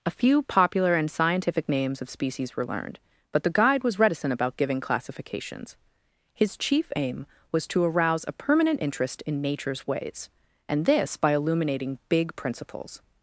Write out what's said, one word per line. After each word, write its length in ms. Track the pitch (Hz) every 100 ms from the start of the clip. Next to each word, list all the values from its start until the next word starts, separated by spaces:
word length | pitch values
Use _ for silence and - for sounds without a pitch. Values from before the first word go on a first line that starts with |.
A 60 | -
few 300 | - 247 294
popular 540 | 277 196 180 190 185
and 140 | 170 156
scientific 600 | - 165 185 180 165 -
names 320 | 135 135 135
of 80 | 131
species 460 | - 131 - 127
were 100 | -
learned 360 | 123 101 - - _ _ _
but 120 | 170
the 80 | 175
guide 320 | 165 240 277
was 160 | 247 196
reticent 340 | 214 165 143
about 240 | 123 127 -
giving 240 | 135 131
classifications. 960 | - 120 - - - - - 53 - - _ _ _ _ _
His 240 | _ 214 -
chief 340 | - 285 -
aim 320 | - 131 135 135 _ _
was 160 | 160 -
to 140 | 185
arouse 420 | 170 170 165 165 -
a 60 |
permanent 480 | - - 302 320 311
interest 420 | 143 - 127 -
in 180 | - 143
nature's 460 | 143 143 - 135 -
ways, 420 | 135 - - - _ _ _ -
and 180 | 151
this 320 | 175 294 - -
by 160 | 151
illuminating 680 | 147 151 165 156 135 131 131 _
big 260 | 165 165
principles. 680 | - 131 120 - - - - _ _